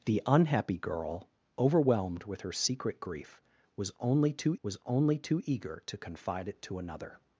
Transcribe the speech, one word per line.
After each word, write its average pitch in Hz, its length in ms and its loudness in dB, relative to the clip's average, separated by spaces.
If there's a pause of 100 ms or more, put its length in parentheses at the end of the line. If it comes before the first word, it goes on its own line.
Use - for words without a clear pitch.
The 107 200 4
unhappy 135 540 4
girl, 82 480 -4 (320)
overwhelmed 120 640 4
with 98 180 -8
her 92 100 -6
secret - 480 -4
grief, 78 400 -10 (360)
was 98 240 -4
only 147 340 4
too 156 280 -2
was 101 240 -6
only 147 340 2
too 156 240 -2
eager 95 440 -4
to 104 100 -10
confide 90 500 -6
it - 160 -10
to 95 140 -8
another. 85 420 -10 (200)